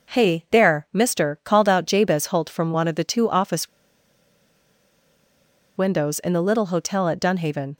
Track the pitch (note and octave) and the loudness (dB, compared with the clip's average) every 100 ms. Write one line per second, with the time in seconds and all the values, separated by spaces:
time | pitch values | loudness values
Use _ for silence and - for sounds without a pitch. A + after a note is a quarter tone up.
0 | _ B3+ G#3 E3 _ A3+ G3 D3+ - F#3 | _ 0 2 0 _ 4 4 2 -4 -2
1 | B3 - D3+ D3 - G#3 G#3 F#3 E3 G3 | 0 0 -2 -4 2 4 4 2 2 0
2 | G#3 D3+ - F3 D#3 - E3 D#3+ E3 D#3+ | 2 0 0 -2 -4 -4 -2 0 -2 -2
3 | E3 - A3 F3+ G3 E3 - _ _ _ | -4 0 0 0 -2 -6 -8 _ _ _
4 | _ _ _ _ _ _ _ _ _ _ | _ _ _ _ _ _ _ _ _ _
5 | _ _ _ _ _ _ _ - F#3+ E3+ | _ _ _ _ _ _ _ -4 -2 0
6 | D3 D3+ F3 F3 F3+ A3+ F#3+ E3+ - G3 | -2 -4 -2 -2 0 0 -2 -4 -4 -4
7 | F3 F3+ F3+ F#3 D#3+ C#3+ C#3 | -2 -2 -2 -2 -4 -6 -8